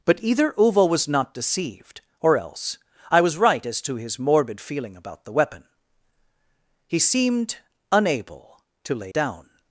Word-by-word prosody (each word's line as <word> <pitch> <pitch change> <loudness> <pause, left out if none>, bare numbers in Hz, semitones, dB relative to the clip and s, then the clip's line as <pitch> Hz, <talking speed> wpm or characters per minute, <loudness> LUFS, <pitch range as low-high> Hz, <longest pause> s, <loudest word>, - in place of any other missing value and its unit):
But 170 -2 +4
either 255 +7 +1
Uvo 205 -4 +5
was 165 -3 +1
not 140 -3 -1
deceived, - - -5 0.2
or - - +4
else - - -7 0.3
I 170 +1 +7
was 170 -2 +1
right 225 - +3
as 120 -2 -4
to 135 - -5
his 115 -1 -7
morbid 140 -5 +2
feeling 125 -9 -9
about 90 - -16
the - - -14
weapon. - - 0 1.2
He 170 - -1
seemed 240 +5 +2 0.3
unable 150 - -1 0.2
to - - -3
lay 95 -3 -11
down. 125 - -4
155 Hz, 155 wpm, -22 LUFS, -, 1.2 s, I